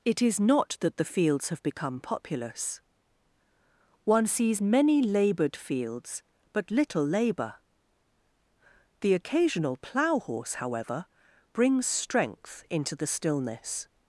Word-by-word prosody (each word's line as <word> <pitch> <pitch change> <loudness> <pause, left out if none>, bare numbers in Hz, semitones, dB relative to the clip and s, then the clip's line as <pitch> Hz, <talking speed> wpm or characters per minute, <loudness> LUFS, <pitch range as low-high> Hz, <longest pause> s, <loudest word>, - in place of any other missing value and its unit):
It 230 -2 +1
is 235 -4 +3
not 260 +8 +4
that 170 -3 -1
the 160 - 0
fields 155 -5 +1
have 165 -4 -6
become 135 -3 -4
populous. 120 -3 -5 1.2
One 220 +1 +5
sees 225 0 +2
many 275 +8 +5
laboured 200 -8 +2
fields, 120 -3 -6 0.3
but 210 -2 -3
little 220 - +1
labour. 210 +8 -1 1.4
The 200 -3 +4
occasional 180 - +1
plough 300 - +1
horse, 120 - -5
however, 120 +6 -5 0.5
brings 255 +2 +3
strength - - -1
into 160 -1 -2
the 155 +1 -4
stillness. 140 -7 -3
185 Hz, 115 wpm, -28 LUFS, 145-230 Hz, 1.4 s, One